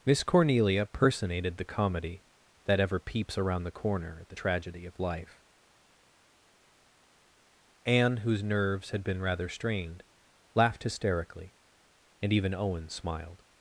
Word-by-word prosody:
Miss 140 +1 +5
Cornelia 115 - +5
personated 90 -9 +1
the 90 - -6
comedy 85 -1 -2 0.4
that 100 -1 +4
ever 95 -1 +2
peeps 110 +4 -5
around 90 -2 -1
the 90 - -9
corner 85 -7 -3
at - - -19
the - - -16
tragedy 90 -2 -3
of 90 +1 -14
life. 85 -2 -5 2.4
Anne, 120 +1 +5
whose 110 -2 0
nerves 100 -2 0
had 105 -1 -3
been 95 -1 -3
rather 90 -1 -1
strained, 90 -3 -4 0.5
laughed 115 -1 +4
hysterically, 100 -7 -3 0.7
and 100 +1 +1
even 95 -2 +2
Owen 90 -5 -3
smiled. 85 +4 -8
95 Hz, 130 wpm, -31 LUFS, 90-105 Hz, 2.4 s, Miss